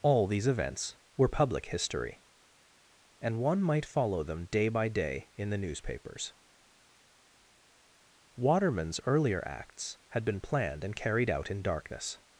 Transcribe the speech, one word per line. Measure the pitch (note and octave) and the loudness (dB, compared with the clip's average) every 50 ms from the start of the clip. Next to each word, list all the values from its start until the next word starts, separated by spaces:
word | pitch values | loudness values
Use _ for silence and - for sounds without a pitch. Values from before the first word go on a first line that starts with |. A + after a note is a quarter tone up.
| - | 6
All | D3 C#3 A#2 G2+ | 6 6 6 4
these | F#2+ G#2 G2+ G#2 | 4 2 2 2
events | C3+ C3 A2 C#2+ C2+ C2 - - - - - - _ _ | 2 2 2 -2 -2 -4 -6 -8 -8 -10 -14 -20 _ _
were | - C3 | 4 4
public | B2 - - D3 B2+ E2+ B1+ - | 4 6 2 2 2 2 -4 -4
history, | - - E2+ - - - C#2 A#1+ A1+ - - - - _ _ _ _ _ _ _ _ _ _ _ _ _ _ _ _ _ _ | -4 -4 -4 -2 -2 -2 -4 -4 -4 -8 -14 -20 -20 _ _ _ _ _ _ _ _ _ _ _ _ _ _ _ _ _ _
and | - A2+ A2+ A2+ | -4 -2 -2 0
one | A#2+ C#3+ F3 G3+ | 0 2 2 2
might | F#3+ E3 D3+ D3+ - | 2 2 2 2 0
follow | - - D3+ B2+ A2 F#2+ E2+ D2+ | 0 0 0 2 2 2 0 -2
them | D#2 D#2 E2 F2 - | -2 -4 -6 -6 0
day | - G#2+ G#2+ A2 | 2 2 2 4
by | A2 A2+ A2 A2+ | 2 0 0 0
day | G#2+ G#2 D#2+ C#2+ C2+ C2+ - - - | 0 0 -2 -2 -4 -6 -8 -12 -8
in | - G#2 G#2 | -6 -4 -4
the | G#2 | -2
newspapers. | G2+ G2 E2+ C#2+ - - - - - _ - - - - - - _ _ _ _ _ _ _ _ _ _ _ - _ _ _ _ _ _ _ _ _ - _ _ _ _ _ _ _ _ _ _ _ _ _ _ _ _ _ - | -2 -2 -4 -6 -6 -6 -6 -8 -6 _ -14 -10 -10 -12 -12 -12 _ _ _ _ _ _ _ _ _ _ _ -20 _ _ _ _ _ _ _ _ _ -20 _ _ _ _ _ _ _ _ _ _ _ _ _ _ _ _ _ -6
Waterman's | A#2+ A#2+ C3 D#3+ G3 G3+ F3+ A#2+ F2 D#2+ D#2+ E2 - - | 0 2 4 4 4 4 2 2 0 -2 -2 -4 -4 0
earlier | B2 C#3 D#3 D3+ A#2+ G2 F2 - | 2 2 4 4 2 2 0 -2
acts | - C#2 - - - - - - - - - - _ | -6 -8 -10 -12 -14 -12 -12 -12 -12 -12 -14 -20 _
had | - A#2 A2+ | -4 -2 0
been | A#2 G#2 F#2+ | 0 -2 -2
planned | - - - C#3+ A2+ D2+ C#2 D2+ E2+ | -4 -2 0 0 0 -2 -4 -4 -6
and | F#2+ G#2 | -6 -6
carried | - - A2+ G#2+ A#2 B2 A2+ | -4 -2 0 2 2 2 2
out | E2 C#2 - - | 0 -2 -2 -4
in | G2 G2+ | -6 -2
darkness. | F#2 G2 E2 D2+ - - - - - - - - - _ _ | 0 -2 -2 -2 -4 -10 -12 -8 -8 -10 -10 -10 -16 _ _